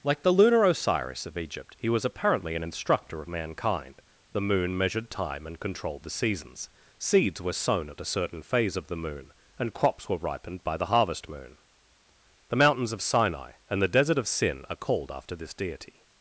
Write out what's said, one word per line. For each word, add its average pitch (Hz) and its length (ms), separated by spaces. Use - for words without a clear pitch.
Like 143 200
the 180 100
lunar 226 300
Osiris 78 640
of 85 100
Egypt, 78 420
he 113 100
was 113 140
apparently 113 520
an 82 80
instructor 82 580
of 78 80
mankind; 80 720
the 101 100
moon 92 360
measured 95 340
time 76 340
and 82 140
controlled 85 460
the - 80
seasons; 92 580
seeds 139 420
were 87 160
sown 87 320
at 73 120
a - 120
certain 87 300
phase 113 340
of 85 120
the 87 80
moon, 76 360
and 117 140
crops - 340
were 92 120
ripened 82 440
by 80 140
the 90 160
harvest 90 380
moon. 67 260
The 123 120
mountains 127 320
of 101 80
Sinai 78 520
and 98 100
the 95 80
desert 143 300
of 110 100
Sin 73 400
are 87 80
called 80 340
after 69 240
this 80 200
deity. - 480